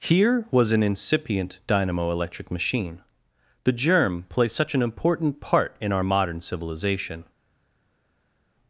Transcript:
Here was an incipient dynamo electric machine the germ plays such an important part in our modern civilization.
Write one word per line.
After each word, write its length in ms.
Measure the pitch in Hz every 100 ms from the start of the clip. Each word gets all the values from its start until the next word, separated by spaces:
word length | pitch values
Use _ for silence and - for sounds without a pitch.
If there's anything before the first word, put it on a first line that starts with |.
Here 440 | - 180 214 247 220
was 220 | 127 113
an 100 | 110
incipient 760 | 104 98 - 151 - 98 92 - -
dynamo 440 | 101 95 87 85
electric 380 | 85 85 - -
machine 540 | 90 - 127 90 82 _ _ _ _ _ _
the 60 | -
germ 520 | 120 139 180 113 87 90
plays 220 | - 117
such 220 | - 151
an 80 | 131
important 580 | 120 - 170 170 156 139
part 360 | - 160 82 -
in 100 | 104
our 140 | 95
modern 400 | 95 98 92 82
civilization. 840 | - 87 82 80 98 98 - 82 - _ _ _ _ _ _ _ _ _ _ _ _ _